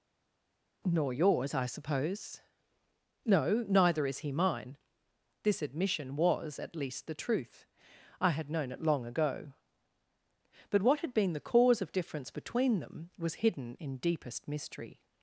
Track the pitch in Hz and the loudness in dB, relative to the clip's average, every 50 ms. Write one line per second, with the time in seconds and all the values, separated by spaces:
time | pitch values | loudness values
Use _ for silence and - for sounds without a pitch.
0 | _ _ _ _ _ _ _ _ _ _ _ _ _ _ _ _ _ 180 170 165 | _ _ _ _ _ _ _ _ _ _ _ _ _ _ _ _ _ 0 0 2
1 | 147 131 127 127 170 202 175 127 127 143 - 139 123 123 - - - 147 156 135 | 0 0 0 4 4 4 4 4 0 0 0 -2 -2 -2 -6 -8 -4 -2 0 0
2 | 139 170 196 214 - - - - _ _ _ _ _ _ _ _ _ _ _ _ | 0 -2 -4 -6 -8 -14 -16 -18 _ _ _ _ _ _ _ _ _ _ _ _
3 | _ _ _ _ _ 240 202 160 131 151 202 240 - - 202 196 180 175 160 151 | _ _ _ _ _ 4 4 4 4 2 0 0 0 4 4 6 6 6 4 2
4 | 143 135 139 - - 147 135 151 180 185 135 117 - 123 139 _ _ _ _ _ | -2 -2 -4 -4 -6 -4 0 0 0 0 0 -2 -6 -10 -14 _ _ _ _ _
5 | _ _ _ _ _ _ _ _ - 214 202 - 156 131 131 156 185 190 - - | _ _ _ _ _ _ _ _ 0 0 0 0 -4 -4 -2 -2 0 0 -2 -4
6 | 139 131 135 147 165 180 147 - - 151 143 - 147 - - 135 143 131 - - | -6 -6 0 2 2 2 2 2 -2 -8 -8 -8 -10 -8 -4 -6 -6 -4 -6 -8
7 | - - 156 - - - 233 160 117 _ - - - _ _ _ - - - - | -8 -8 -8 -6 -2 0 0 0 0 _ -16 -20 -20 _ _ _ -20 -20 -20 -20
8 | - - - _ 190 180 147 156 147 143 156 165 139 123 131 - 160 156 151 135 | -20 -20 -6 _ 0 2 2 0 -2 -2 -2 -2 -2 -4 -6 -2 2 2 2 2
9 | 120 120 120 160 156 143 123 - - 139 - _ _ _ _ _ _ _ _ _ | 0 -4 -2 0 0 0 0 -4 -10 -14 -16 _ _ _ _ _ _ _ _ _
10 | _ _ _ _ _ _ _ _ _ _ _ - - _ - 202 185 233 294 - | _ _ _ _ _ _ _ _ _ _ _ -20 -6 _ 0 4 4 4 2 2
11 | - 269 - 220 202 185 160 147 _ - - 240 247 247 240 - 185 - - 185 | -2 -2 0 0 0 2 -2 -4 _ 4 4 6 6 6 4 2 0 -2 -2 -4
12 | 170 - - 151 131 - - 147 - - - 240 262 262 226 175 127 - - 143 | -4 -2 -6 -8 -8 -6 -10 -10 -10 -4 -2 0 2 2 2 0 -2 -6 -10 -12
13 | 165 175 _ - 165 165 - - - 226 175 147 123 117 123 _ 160 139 135 123 | -12 -14 _ -6 -6 -6 -4 0 0 0 0 0 -8 -8 -8 _ -8 -8 -6 -2
14 | - 170 175 - - 127 - - _ - 147 147 - - - - 123 110 113 _ | 0 -2 -2 -2 -6 -10 -12 -10 _ -6 -6 -6 -6 -10 -12 -12 -12 -12 -14 _
15 | _ _ _ _ | _ _ _ _